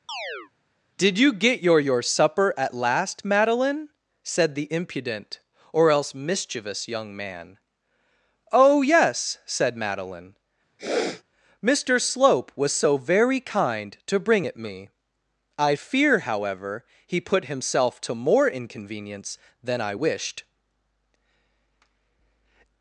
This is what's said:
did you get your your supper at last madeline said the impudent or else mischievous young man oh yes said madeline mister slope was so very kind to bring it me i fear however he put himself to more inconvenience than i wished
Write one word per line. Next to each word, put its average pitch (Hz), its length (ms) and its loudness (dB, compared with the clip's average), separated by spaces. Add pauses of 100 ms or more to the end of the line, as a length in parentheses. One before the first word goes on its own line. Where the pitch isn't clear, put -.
(960)
did 190 220 2
you 269 140 6
get 214 300 0
your 170 180 6
your 131 220 0
supper 170 540 2
at 135 200 -2
last 123 500 -2
madeline 240 640 0 (340)
said 160 320 0
the 147 160 -4
impudent 127 720 -6 (320)
or 160 180 6
else 143 220 2
mischievous 135 720 -6
young 110 300 -8
man 92 400 -12 (960)
oh 277 300 6
yes 262 640 2
said 123 280 -2
madeline 95 640 -6 (1200)
mister 254 380 0
slope 240 560 2
was 139 180 -2
so 143 240 2
very 208 440 2
kind 113 540 -2 (120)
to 196 120 0
bring 190 280 2
it 123 100 -6
me 101 340 -12 (680)
i 147 160 4
fear 262 440 2
however 101 680 -4 (200)
he 180 140 -4
put 185 260 0
himself 131 560 -2
to 127 140 -6
more 180 320 2
inconvenience 104 920 -10 (240)
than 123 200 -4
i 104 140 -4
wished 113 520 -4 (2250)